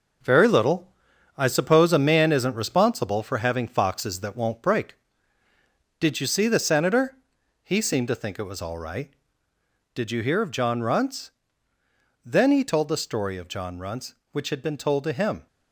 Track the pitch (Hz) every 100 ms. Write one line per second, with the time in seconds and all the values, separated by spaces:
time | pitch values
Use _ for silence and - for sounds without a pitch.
0 | _ _ - 131 226 151 110 180 - _
1 | _ _ _ - 131 - 139 160 170 156
2 | 143 160 156 147 120 113 107 175 220 226
3 | 95 104 110 120 120 123 117 - 98 -
4 | 110 92 104 113 113 113 180 202 - _
5 | _ _ _ _ _ _ _ _ _ _
6 | 165 - 131 - 226 208 - 151 175 233
7 | 262 _ _ _ _ _ _ 196 214 143
8 | 120 120 107 92 98 98 85 82 80 95
9 | 143 _ _ _ _ _ _ _ _ -
10 | 110 117 113 180 202 123 120 120 117 165
11 | 262 - - _ _ _ _ _ _ _
12 | _ _ 123 147 262 285 262 156 151 160
13 | - 117 98 92 87 101 90 90 95 120
14 | - _ _ 147 139 143 156 147 151 143
15 | 151 131 208 90 _ _ _